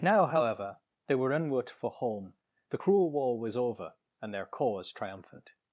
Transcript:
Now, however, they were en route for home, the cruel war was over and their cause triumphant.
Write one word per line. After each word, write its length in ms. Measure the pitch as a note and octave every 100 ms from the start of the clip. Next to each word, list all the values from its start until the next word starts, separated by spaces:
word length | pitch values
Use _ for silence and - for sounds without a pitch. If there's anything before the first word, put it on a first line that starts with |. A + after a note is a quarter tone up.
Now, 220 | F3 G#3+
however, 540 | D#3+ B2+ A#2+ G#2+ G2 - _ _ -
they 60 |
were 180 | C3+ C3
en 200 | D3 D#3
route 180 | C3 A#2+
for 220 | - A2+
home, 420 | - B2 G#2 F#2 _ _ _ _
the 60 | C#3
cruel 340 | - G3 F3
war 260 | D3 C3 A#2
was 200 | A2+ A#2
over 380 | B2 G#2+ E2 _ _ _
and 120 | A2
their 120 | G2+
cause 480 | F#2+ - C3 G2 F2
triumphant. 640 | - G2+ G2 - G2 - _ _